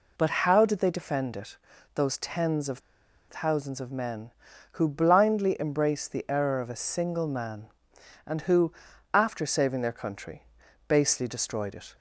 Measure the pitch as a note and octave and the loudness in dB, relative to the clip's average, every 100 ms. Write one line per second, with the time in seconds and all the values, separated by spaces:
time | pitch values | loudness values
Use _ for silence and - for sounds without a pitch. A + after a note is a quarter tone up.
0 | _ - D#3 - F3+ G3 A3 G3+ F#3 F3 | _ -2 0 0 4 6 6 4 0 -2
1 | - C#3 C3 G#2+ G2 - _ - _ - | -4 -2 -2 -6 -12 -18 _ -20 _ -2
2 | C#3 - - - E3 D3+ C#3 B2+ _ _ | -2 -2 -8 -2 0 0 -2 -8 _ _
3 | _ _ _ - D#3+ D#3 C#3 C3 B2+ C3 | _ _ _ -4 0 0 -2 -8 -6 -4
4 | B2 A2 A2+ _ - - - - D#3+ C#3+ | -4 -6 -10 _ -20 -20 -20 -2 -2 2
5 | E3 F3+ G#3+ A3 G3 - D#3 C#3+ D3+ D3 | 6 8 6 2 0 0 -2 0 0 0
6 | - C3+ - C#3+ C#3+ C3 A#2+ A#2+ - - | -6 -8 -2 -2 0 -2 -4 -8 -6 -4
7 | F3 E3+ D#3+ C3 A2+ G#2+ A2 _ _ - | -4 -2 -4 -4 -6 -10 -14 _ _ -20
8 | - - - D#3+ - F3 E3 - - - | -20 -20 -8 -6 2 4 4 -2 -20 -20
9 | _ G3 A3 - D3+ - C3+ B2+ A#2+ - | _ 2 2 -2 -4 0 0 0 -4 -4
10 | G#2+ G2 - - - _ - _ _ D3 | -8 -8 -12 -16 -20 _ -20 _ _ 2
11 | C#3+ - B2+ B2 - A2+ G#2 F2 - - | 4 0 -4 -4 -4 -4 -4 -8 -16 -20